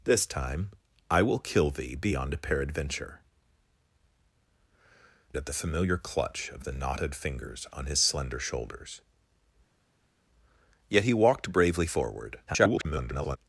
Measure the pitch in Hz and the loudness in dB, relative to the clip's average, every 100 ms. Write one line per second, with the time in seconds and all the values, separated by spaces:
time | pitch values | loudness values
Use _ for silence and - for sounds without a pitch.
0 | - 120 - 71 65 73 98 - _ _ | 4 2 2 -4 -4 -4 -6 -10 _ _
1 | _ 85 110 131 - 104 76 69 64 65 | _ 4 4 2 2 2 2 0 -8 -4
2 | - 67 67 - - 73 69 80 73 - | -2 -2 -2 -6 -2 -2 -2 -4 -4 -6
3 | - - _ _ _ _ _ _ _ _ | -8 -14 _ _ _ _ _ _ _ _
4 | _ _ _ _ _ _ _ _ _ - | _ _ _ _ _ _ _ _ _ -20
5 | - _ _ - - - 87 80 92 90 | -20 _ _ -8 -6 -4 -2 0 2 0
6 | - - 64 - - - - 65 67 65 | -2 -2 -2 -4 -10 -10 -10 -6 -4 -4
7 | 78 71 - 65 - 60 - 71 67 73 | -4 -4 -6 -6 -10 -12 -14 -10 -4 0
8 | - 76 65 64 - 64 57 - - - | 0 0 -6 -6 -4 -6 -6 -12 -14 -18
9 | _ _ _ _ _ _ _ _ _ _ | _ _ _ _ _ _ _ _ _ _
10 | _ _ _ _ _ _ _ _ _ 101 | _ _ _ _ _ _ _ _ _ 4
11 | 110 117 113 135 - 90 87 85 85 78 | 6 6 6 6 0 4 4 4 0 0
12 | 60 50 55 - - - 104 - 76 73 | -2 -6 -12 -16 -6 4 6 4 0 -4
13 | 62 67 69 67 | -4 -4 -4 -6